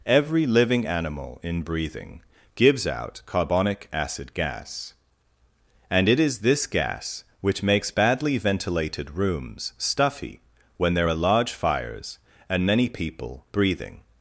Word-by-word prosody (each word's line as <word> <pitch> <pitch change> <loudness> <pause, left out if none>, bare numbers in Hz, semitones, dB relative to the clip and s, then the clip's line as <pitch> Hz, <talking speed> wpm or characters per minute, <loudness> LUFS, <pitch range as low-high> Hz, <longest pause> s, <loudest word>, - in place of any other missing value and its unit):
Every 155 +2 +4
living 120 0 +4
animal 80 -5 -5
in 85 0 -3
breathing 80 -1 -6 0.3
gives 130 -3 +5
out - - -6
carbonic 100 +3 0
acid - - -5
gas, - - -6 1.0
and 95 +2 +4
it 120 - +6
is 145 -6 +2
this 130 +7 +3
gas - - -3 0.2
which 100 0 0
makes 100 0 +2
badly 125 +6 +2
ventilated 85 - -2
rooms 90 -10 -3
stuffy 140 0 -1 0.4
when 85 0 +2
there 85 -1 +2
are 80 - +2
large 115 +8 +3
fires - - -3 0.3
and 90 0 0
many 120 +4 +3
people 85 -9 -9
breathing. 95 -5 -1
100 Hz, 125 wpm, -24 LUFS, 85-120 Hz, 1.0 s, it